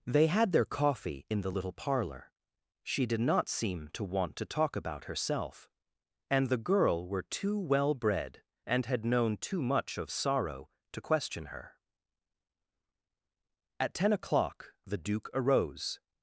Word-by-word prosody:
They 145 +6 +6
had 210 +5 +3
their - - +5
coffee 140 - -1
in 105 -2 0
the 95 0 -3
little 95 -1 -3
parlor. 115 - -3 0.5
She 130 - 0
did 115 -1 -1
not 120 - +3
seem 90 -9 -2
to 105 - -5
want 95 -2 -2
to - - -3
talk 155 -1 0
about 75 -4 -5
herself, - - -3 0.6
and 135 -1 +4
the 130 - +3
girl 115 - +3
were 95 -1 -2
too 205 +1 -2
well 145 -4 +3
bred 105 -6 -1 0.2
and 125 +1 +1
had 125 -2 -2
known 115 -3 +2
too 185 - -3
much 135 +1 0
of - - -5
sorrow 105 - -1 0.2
to - - -7
question - - -1
her. - - -12 2.0
At - - 0
ten 205 +4 +3
o'clock 195 -1 0
the 105 - -3
Duke 105 +1 -3
arose. 135 +1 +1
120 Hz, 150 wpm, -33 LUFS, 95-140 Hz, 2.0 s, They